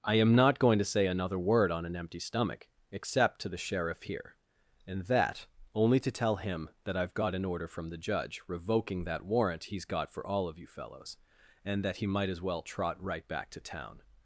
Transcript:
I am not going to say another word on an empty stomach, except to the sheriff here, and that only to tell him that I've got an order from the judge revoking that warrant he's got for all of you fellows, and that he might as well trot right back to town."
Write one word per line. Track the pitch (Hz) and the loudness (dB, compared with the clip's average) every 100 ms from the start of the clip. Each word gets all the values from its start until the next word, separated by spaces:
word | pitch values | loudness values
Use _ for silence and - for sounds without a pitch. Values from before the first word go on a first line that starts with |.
I | - | 4
am | 110 110 | 4 8
not | 120 131 135 | 8 6 6
going | 127 104 | 6 6
to | |
say | 101 107 | 4 2
another | 95 92 92 95 | 2 2 0 0
word | 90 113 95 | 2 4 4
on | 82 | 0
an | 85 | -4
empty | 87 85 87 | -6 -8 -10
stomach, | - 113 110 - - _ _ | -4 -2 -2 -4 -16 _ _
except | 98 - 131 113 - | -8 -2 2 2 0
to | 101 | -8
the | 87 | -6
sheriff | - 92 85 - | -4 -2 -2 -4
here, | - 90 - _ _ _ _ _ - | -8 -8 -10 _ _ _ _ _ -8
and | 95 | -8
that | 92 123 87 - - - - | 0 2 2 -2 -16 -20 -6
only | 107 113 131 | 2 4 6
to | 139 | 2
tell | - 113 98 | 0 0 0
him | 101 87 80 _ | -2 -4 -8 _
that | - 92 | -4 -2
I've | 90 | -2
got | - 110 | 0 -2
an | 92 | 0
order | 95 87 82 | -2 -2 -6
from | - 82 | -8 -8
the | 85 | -6
judge | 92 95 58 - - | -2 -2 -2 -10 -8
revoking | 87 87 113 - 92 | -6 2 0 2 -4
that | 85 80 | -2 -4
warrant | 95 117 101 80 | 0 2 2 0
he's | - 98 | -6 -8
got | - 87 73 | -4 -4 -4
for | - | -8
all | 92 101 90 | -4 -2 -2
of | 80 | -6
you | |
fellows, | 71 - 67 65 - - _ _ - _ | -16 -12 -12 -12 -16 -18 _ _ -20 _
and | 98 101 | -4 -2
that | 98 90 | -2 -2
he | 104 | -2
might | 101 98 | 0 -2
as | 87 | -2
well | 92 82 | -4 -4
trot | - - 87 - | -6 -4 -4 -4
right | 92 82 - | -6 -6 -6
back | 80 - | -8 -8
to | - | -14
town." | - 82 62 73 _ - | -12 -10 -10 -14 _ -20